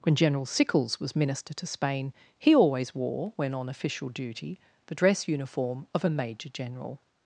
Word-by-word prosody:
When 160 -3 +5
General 140 -3 +3
Sickles 135 - +2
was - - -6
minister 145 0 -1
to 180 +4 -8
Spain, 135 -3 -2 0.2
he 315 0 +7
always 130 - +5
wore, 165 - -4
when 140 -4 -2
on 130 -1 -5
official 135 0 -5
duty, 125 +8 -9 0.3
the 165 - -8
dress 185 +3 +4
uniform 135 -3 -3
of 175 - -1
a 185 - +4
major 130 -4 -4
general. 130 +1 -9
140 Hz, 175 wpm, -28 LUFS, 130-160 Hz, 0.3 s, he